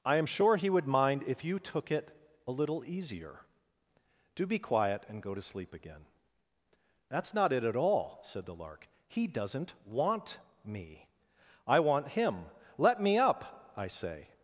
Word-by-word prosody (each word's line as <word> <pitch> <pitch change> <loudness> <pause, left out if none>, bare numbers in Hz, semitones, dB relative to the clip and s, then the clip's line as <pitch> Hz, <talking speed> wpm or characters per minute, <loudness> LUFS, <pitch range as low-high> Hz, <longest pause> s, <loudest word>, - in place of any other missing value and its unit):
I 140 +3 +4
am 160 - +3
sure 210 +8 +5
he 195 -1 0
would 180 -6 +3
mind 135 +1 +3
if 130 - -3
you 185 +4 -2
took 160 -5 -6
it 155 0 -2 0.4
a - - -4
little 150 +5 -2
easier. 165 - -9 0.9
Do 185 - -2
be 220 +2 0
quiet 105 - 0
and 105 -1 -11
go 100 0 -7
to 100 - -8
sleep 90 -1 -10
again." 80 -2 -17 1.0
"That's - - -4
not - - +4
it 125 -3 +1
at 115 0 0
all," 190 +9 +1
said - - -11
the - - -11
lark. - - -15 0.2
"He 230 -1 -2
doesn't 135 - -6
want 205 - -1 0.2
me. 90 -8 -13 0.6
I - - +7
want 145 -2 +2
him. 230 +7 0 0.3
Let 240 -2 +5
me 200 +2 +4
up, 260 +1 +1
I - - -6
say." - - -9
145 Hz, 170 wpm, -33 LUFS, -, 1.0 s, I